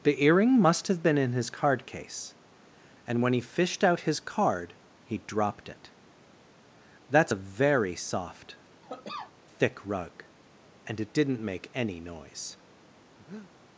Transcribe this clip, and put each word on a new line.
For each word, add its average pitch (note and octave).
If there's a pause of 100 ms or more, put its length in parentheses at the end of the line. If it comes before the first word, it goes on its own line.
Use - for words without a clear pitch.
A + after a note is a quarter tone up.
The C#3
earring G3+
must E3+
have F3
been D#3
in B2+
his A#2+
card C#3
case - (680)
and A#2+
when B2
he B2
fished -
out F3
his D#3
card, G2 (260)
he A2
dropped G#2
it. - (1160)
That's D3
a A2
very G2
soft, - (1040)
thick B2+
rug F#2+ (640)
and A2
it G#2
didn't C3+
make G2+
any G#2+
noise." E2 (1200)